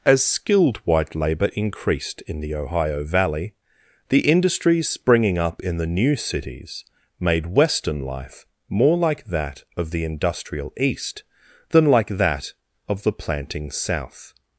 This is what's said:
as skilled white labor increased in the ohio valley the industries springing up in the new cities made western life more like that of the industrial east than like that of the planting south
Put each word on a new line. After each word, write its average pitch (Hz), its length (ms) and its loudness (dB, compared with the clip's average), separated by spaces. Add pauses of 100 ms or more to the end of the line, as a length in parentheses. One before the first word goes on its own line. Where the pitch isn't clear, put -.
as 135 180 6
skilled 185 540 2
white 80 360 0
labor 80 400 0
increased - 680 -4
in 78 180 -8
the 76 160 -6
ohio 76 480 -2
valley 85 500 -2 (560)
the 135 180 2
industries 170 640 2
springing 113 480 6
up 85 240 -2
in 87 160 -4
the 82 80 -2
new 98 300 0
cities - 680 -10 (360)
made 85 260 0
western 87 560 0
life 65 440 -10 (220)
more 135 300 2
like 165 280 -2
that 76 380 -6 (140)
of 80 140 -4
the 82 120 -2
industrial 80 760 -4
east - 460 -6 (460)
than 160 160 6
like 123 220 4
that 90 460 -2 (340)
of 101 160 -4
the 107 80 4
planting 73 600 -6
south - 600 -6 (240)